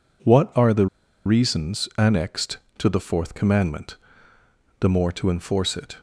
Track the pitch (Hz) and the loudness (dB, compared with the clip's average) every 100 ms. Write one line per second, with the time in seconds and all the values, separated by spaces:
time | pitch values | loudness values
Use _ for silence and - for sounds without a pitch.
0 | _ _ - 123 - - 120 107 95 _ | _ _ 4 4 4 2 2 4 0 _
1 | _ _ 98 113 123 87 78 104 - - | _ _ 0 2 2 -2 -6 -6 -8 0
2 | 107 101 85 - - - _ - 107 92 | 2 2 -2 -8 -10 -10 _ -4 -2 -2
3 | - 87 80 - 104 101 90 78 - - | -4 -4 -4 -2 0 2 0 -4 -14 -20
4 | _ _ _ _ _ _ _ _ 98 92 | _ _ _ _ _ _ _ _ 0 0
5 | 87 - 98 87 - 98 90 - - - | -2 -2 -4 -4 -4 -4 -4 -8 -14 -20